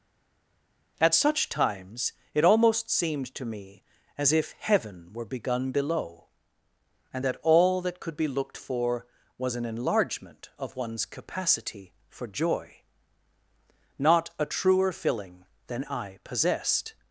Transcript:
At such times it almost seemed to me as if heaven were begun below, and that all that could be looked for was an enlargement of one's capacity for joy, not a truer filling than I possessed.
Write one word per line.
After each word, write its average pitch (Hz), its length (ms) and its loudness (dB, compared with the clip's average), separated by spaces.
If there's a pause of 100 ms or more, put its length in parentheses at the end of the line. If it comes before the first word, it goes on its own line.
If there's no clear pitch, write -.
(1000)
At 165 140 6
such - 360 2
times 104 640 -2 (200)
it 151 120 4
almost 220 440 6
seemed 147 460 -2
to 131 100 -6
me 104 380 -8 (340)
as 147 140 2
if 156 280 0
heaven 101 540 0
were 117 120 -6
begun 127 460 -2
below, 143 560 -2 (840)
and 131 140 -4
that 127 180 -2
all 180 400 4
that 175 180 -4
could 156 160 -8
be 156 120 0
looked 135 300 -4
for 120 480 -2 (320)
was 127 180 -2
an 120 100 -4
enlargement 117 920 -4
of 131 180 -6
one's 113 300 -4
capacity - 880 -6 (140)
for - 180 -8
joy, 117 560 -2 (1160)
not 160 400 4
a 147 80 0
truer 190 460 2
filling 95 540 -4 (220)
than 123 200 -2
I 104 360 -6
possessed. - 680 -2 (180)